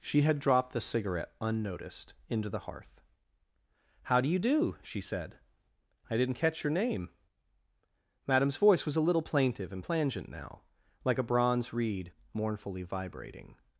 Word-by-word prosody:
She 145 0 +3
had 150 -1 +3
dropped 130 -2 +3
the 120 - -1
cigarette 100 -6 0
unnoticed 110 -4 -5
into 110 -2 -2
the - - -4
hearth. - - -14 1.0
"How 125 -1 +4
do 130 - +1
you 180 +4 +2
do," 295 - +2
she - - -7
said. - - -5 0.7
"I 115 - 0
didn't 125 +1 +1
catch 160 +4 0
your 150 - +1
name." 175 - -1 1.1
Madame's 135 +1 +4
voice 205 -3 +6
was 150 - -1
a 160 - +4
little 165 0 +3
plaintive 130 - 0
and 95 -1 -8
plangent 155 - -1
now, - - -13 0.4
like - - +2
a 130 - +2
bronze 120 0 +2
reed 105 -7 -3 0.2
mournfully 105 -4 -4
vibrating. 95 0 -9
125 Hz, 150 wpm, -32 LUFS, 105-150 Hz, 1.1 s, voice